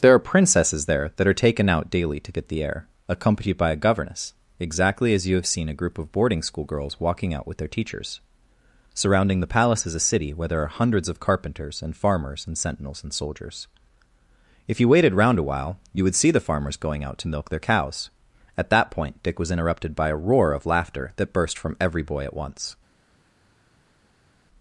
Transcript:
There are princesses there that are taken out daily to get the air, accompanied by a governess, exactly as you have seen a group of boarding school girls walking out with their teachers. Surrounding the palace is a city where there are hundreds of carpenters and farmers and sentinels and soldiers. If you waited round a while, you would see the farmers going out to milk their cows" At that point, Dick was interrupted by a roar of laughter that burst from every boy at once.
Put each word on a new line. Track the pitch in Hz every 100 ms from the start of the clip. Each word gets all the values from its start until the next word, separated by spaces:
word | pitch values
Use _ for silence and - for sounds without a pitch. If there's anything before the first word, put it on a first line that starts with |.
There | 127
are | 123
princesses | - 185 185 90 80 78 73
there | 73 76 -
that | 98
are |
taken | 95 117 113 101
out | 82 82
daily | 90 82 73
to | -
get | - -
the | 78
air, | 73 78 - _ -
accompanied | 90 113 107 101 90
by | 82
a | 78
governess, | 107 113 82 - - _ _ _
exactly | 87 80 95 101 120
as | 101 92
you |
have | 92
seen | 87 - 78
a |
group | 73 87 -
of | 78
boarding | 98 120 85
school | - -
girls | 71 76 71 -
walking | 82 87 92
out | 73
with | - -
their | 113
teachers. | - 110 - - - _ _ _ _ _ _ _
Surrounding | - 101 95 98 92
the | 87
palace | 117 120 110
is | 85
a | 80
city | - 110 73
where | 78 82
there | 82
are | 76
hundreds | - 120 107 82
of | 82
carpenters | - 95 80 - 73 -
and | 78
farmers | - 101 92 69 69 -
and | 80
sentinels | 82 - 69 71
and | 73
soldiers. | - 73 76 - - - _ _ _ _ _ _ _ _ _ -
If | 113
you | 120
waited | 160 160
round | 92 113 110
a |
while, | 69 67 69 95 _
you | 95
would | 95
see | - 156
the | 151
farmers | - 76 71 -
going | 78 73
out | 69 71
to | 90
milk | 73 -
their | 78
cows" | - 110 69 - - _ _ _ _ -
At | 87
that | 110 -
point, | - 73 -
Dick | 90 82
was | 82
interrupted | 87 82 82 82
by | 76 78
a |
roar | 76 90 131 98
of | 71
laughter | 82 85 85 69 65 -
that | 98
burst | 92 82 -
from | 87 -
every | 92 82
boy | 76 73
at | 69
once. | 76 71 - - - _ _ _ _ _ _ _ _ _ _ _ _ _ _ _ _ _ _